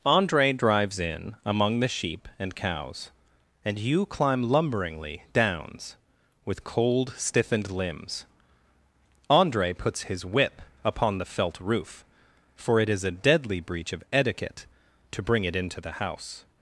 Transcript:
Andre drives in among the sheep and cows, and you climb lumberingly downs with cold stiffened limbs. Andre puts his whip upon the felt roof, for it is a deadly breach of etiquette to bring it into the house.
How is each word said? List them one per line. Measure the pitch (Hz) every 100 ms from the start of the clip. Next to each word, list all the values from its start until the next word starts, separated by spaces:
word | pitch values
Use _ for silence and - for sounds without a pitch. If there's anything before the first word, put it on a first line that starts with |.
Andre | 143 170 196 156 135
drives | 131 117 104 104 98
in | 85 80 - -
among | 104 104 104 117
the | 127
sheep | - 87 80 - -
and | 95
cows, | - 98 80 65 - - _ _ _ _ _
and | 107 104
you | 117 160 202
climb | - 139 131
lumberingly | 117 143 165 110 87 80 76 76 -
downs | 120 110 85 - - - - _ _ _ _
with | - 95
cold | - - 120 123 127 -
stiffened | - 123 113 113 98
limbs. | 92 92 78 78 - - _ _ _ _ _ _ _ _ _ _
Andre | 147 185 110 90
puts | 90 117 -
his | - 95
whip | 90 117 127 - - _
upon | 110 - 113 98
the | 90
felt | - 90 -
roof, | 92 113 - - _ _ _ _ _
for | - - 113
it | 107
is | 101
a | 95
deadly | 90 135 160 123 90
breach | 82 87 80
of | 87 -
etiquette | 135 123 - - - - _ _ _ _
to | -
bring | 98 117
it | 90 90
into | 90 -
the | 82
house. | - 98 78 - - _ _